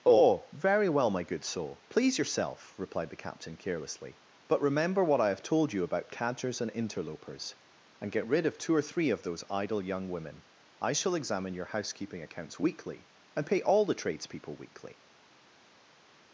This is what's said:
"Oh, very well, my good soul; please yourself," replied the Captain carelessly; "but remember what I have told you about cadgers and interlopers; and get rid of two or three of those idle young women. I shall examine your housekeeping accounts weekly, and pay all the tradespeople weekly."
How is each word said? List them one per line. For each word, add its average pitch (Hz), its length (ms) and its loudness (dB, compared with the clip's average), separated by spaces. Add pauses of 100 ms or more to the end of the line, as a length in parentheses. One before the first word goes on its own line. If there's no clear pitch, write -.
"Oh, 123 480 8
very 190 360 2
well, 139 220 4
my 90 140 -2
good 82 180 -6
soul; 73 460 -6
please 254 280 2
yourself," 90 600 -2
replied 90 320 -4
the - 100 -12
Captain - 380 -12
carelessly; 73 640 -8 (280)
"but 139 140 4
remember 156 420 2
what 147 160 4
I 110 80 6
have 98 160 0
told 160 300 2
you 95 100 0
about 85 300 -4
cadgers 123 480 -4
and 113 100 -2
interlopers; 80 840 -8 (420)
and 104 140 -6
get 107 120 0
rid 156 220 2
of - 100 -2
two - 160 -2
or 156 80 4
three 151 280 -2
of 98 140 0
those 87 280 -6
idle 101 320 -2
young 95 240 -4
women. 80 380 -8 (360)
I 113 120 0
shall 180 220 0
examine 98 400 -4
your 87 200 -8
housekeeping 98 480 -6
accounts - 380 -10
weekly, 87 480 -4 (260)
and 151 100 -4
pay 180 160 2
all 208 240 4
the 165 80 0
tradespeople 78 600 -6
weekly." - 460 -16 (1300)